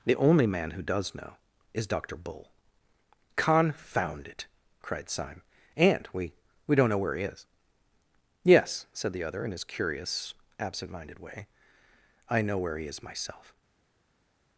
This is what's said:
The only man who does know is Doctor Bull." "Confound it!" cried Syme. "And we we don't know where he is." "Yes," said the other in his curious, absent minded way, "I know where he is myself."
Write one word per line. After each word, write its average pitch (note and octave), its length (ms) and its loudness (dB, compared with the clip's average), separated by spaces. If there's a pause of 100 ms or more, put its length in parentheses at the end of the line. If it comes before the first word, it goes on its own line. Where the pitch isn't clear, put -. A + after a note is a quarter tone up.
The B2 100 4
only C#3+ 320 6
man E2+ 240 -2
who F#2 100 -8
does F#2 340 -2
know - 220 -14 (380)
is A2 120 -2
Doctor F#2+ 300 -4
Bull." E2+ 360 -12 (840)
"Confound B2 920 0
it!" - 200 -14 (340)
cried - 300 -8
Syme. C#2+ 320 -8 (340)
"And E3+ 360 4
we F2+ 220 -6 (340)
we D3 80 4
don't B2+ 140 6
know G#2 80 2
where E2+ 180 0
he F2+ 80 -4
is." - 240 -10 (960)
"Yes," - 500 6
said G2+ 180 -4
the F2+ 120 -6
other F2 200 -6
in B2 60 -4
his E2+ 140 -8
curious, - 720 -6 (240)
absent F#2+ 320 -8
minded E2+ 260 -14
way, G#2+ 300 -14 (800)
"I A#2 140 2
know G2+ 180 0
where E2 180 -2
he D#2+ 80 -6
is C#2+ 160 -12
myself." - 540 -12 (1000)